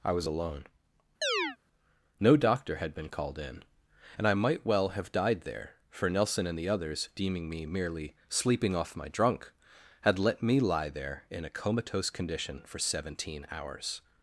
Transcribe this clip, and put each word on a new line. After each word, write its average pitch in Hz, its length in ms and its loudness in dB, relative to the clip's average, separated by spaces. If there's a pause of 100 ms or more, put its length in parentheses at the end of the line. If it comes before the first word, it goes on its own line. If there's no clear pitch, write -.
I 92 100 2
was 87 120 0
alone. 80 420 -4 (1600)
No 135 160 8
doctor 117 400 0
had 82 180 -6
been 78 140 -8
called 76 300 -6
in. 65 240 -10 (560)
And 107 100 6
I 101 60 6
might 113 320 2
well 98 220 4
have 90 220 -4
died 101 320 2
there, 55 320 -10 (140)
for 92 220 0
Nelson 98 360 2
and 85 120 -4
the 82 100 -2
others, 82 460 -2
deeming 92 340 -2
me 80 160 -6
merely 82 500 -4 (120)
"sleeping 117 480 2
off 82 220 -2
my 73 100 -8
drunk," 107 460 0 (480)
had 101 180 4
let 104 240 2
me 120 180 4
lie 80 300 2
there 69 400 -8
in 85 160 -8
a - 60 -10
comatose 104 580 -2
condition 80 560 -6
for - 140 -12
seventeen 76 720 -6
hours. 73 500 -10 (220)